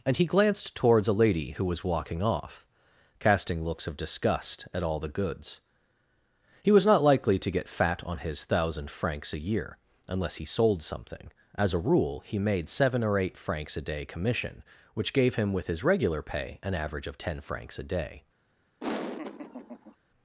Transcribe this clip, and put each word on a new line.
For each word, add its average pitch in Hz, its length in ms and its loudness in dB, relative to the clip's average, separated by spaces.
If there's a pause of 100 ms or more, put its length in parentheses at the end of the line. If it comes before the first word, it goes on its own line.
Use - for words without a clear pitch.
And 131 120 2
he 175 80 4
glanced 202 500 0
towards 113 320 6
a 110 60 2
lady 95 380 4
who - 140 -2
was 87 180 -2
walking 82 400 -2
off, 101 420 -2 (540)
casting 95 440 2
looks 80 220 -4
of 76 120 -6
disgust - 760 -2
at 90 100 -2
all 78 160 -2
the 78 120 -6
goods. - 500 -6 (1040)
He 202 80 6
was 196 140 8
not 190 180 6
likely 127 340 6
to 95 140 0
get - 160 -2
fat - 360 0
on 82 160 -6
his 78 260 -6
thousand 82 440 0
francs 78 440 -4
a 76 60 -6
year, 92 380 -4 (300)
unless 90 280 -2
he 80 100 -8
sold 107 360 2
something; - 500 -10 (240)
as 98 180 2
a 87 120 0
rule 95 400 2
he 104 120 -4
made 98 320 0
seven 123 340 2
or 101 140 2
eight 92 180 0
francs 76 400 -6
a 82 60 -4
day 73 240 -6
commission, - 580 -4 (300)
which - 180 -4
gave 127 240 4
him 101 160 2
with 92 160 -2
his 85 160 -2
regular 120 380 2
pay - 420 -6
an 95 100 -2
average 76 320 -4
of - 120 -10
ten 76 240 -6
francs - 360 -10
a 69 60 -8
day. 80 400 -6 (2000)